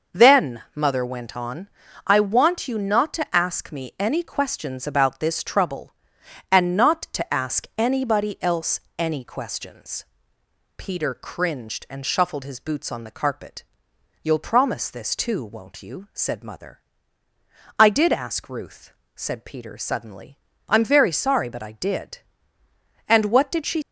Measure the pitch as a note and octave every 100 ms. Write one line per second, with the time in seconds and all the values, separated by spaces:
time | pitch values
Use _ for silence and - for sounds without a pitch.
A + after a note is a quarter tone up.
0 | _ F3 B3 C#4 D3 A#2 - - D3 C3
1 | B2 B2 A#2 A#2+ A#2+ C3+ G3 _ - -
2 | - G#3 G3+ A3+ D4+ F4+ - A3 G3 G#3
3 | D#4 - - F3 F3+ - - C#3+ C3 -
4 | G#3 D#4 E4+ - C#4 - C#3+ C3 - C#3
5 | C3+ - D#3 - - G#3 E3 C#3 - _
6 | _ _ - - _ F#3+ F3 F#3 B3+ D#4+
7 | - - - C#3+ C3 - - - A#3 C4+
8 | B3 G#3+ G#3 - F3+ E3+ - - _ -
9 | E3 D3 B2 - A2+ - F2+ F2 - -
10 | - _ _ _ _ _ _ - - F3+
11 | D3 B2 - - F3 C#3 A2 - - C#3
12 | C3+ - F3 D3 C3+ C3 - D3 - A#2+
13 | A2 - D3 - - - _ _ _ _
14 | _ _ D#3 D#3 - A#3 C4+ C#3 - B2
15 | G#2+ - - G3 A2 G#2+ F#2+ - G2 C#3+
16 | G3+ - - A2 A2+ F2+ D2 - _ _
17 | _ _ _ _ _ _ - - G#3+ G#3
18 | E4 D#3 B2 - - B2+ F2+ - - _
19 | _ - - A#2+ - C3 A2+ A2 - A#2+
20 | A2+ G2 A#2 - _ _ - A3 A3 D4
21 | A3 - C4+ C4+ B2 A#2 G#2+ A2 G3 D#3
22 | - - _ _ _ _ _ _ _ _
23 | - A3 G#3 A#3 C#4+ E4 - D#4+ -